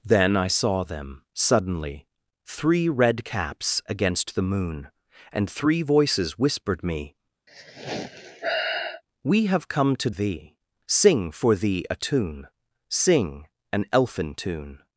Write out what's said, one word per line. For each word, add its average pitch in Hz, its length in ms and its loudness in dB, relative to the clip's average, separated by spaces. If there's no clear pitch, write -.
Then 98 320 6
I 92 120 2
saw 95 360 0
them; 71 400 -10
suddenly; 85 720 0
Three 170 440 0
red 117 340 2
caps - 640 -4
against 95 480 0
the 104 60 2
moon; 90 480 -2
And 101 180 0
three 156 320 0
voices 143 580 2
whispered 101 440 0
me, 76 320 -4
"We 214 220 2
have 185 220 0
come 139 280 0
to 123 140 -2
thee, 90 460 -4
Sing 110 460 4
for 117 240 2
thee 92 340 -2
a - 60 -2
tune, 80 520 -4
Sing 85 580 0
an 104 200 0
elfin 92 420 0
tune." 73 460 -8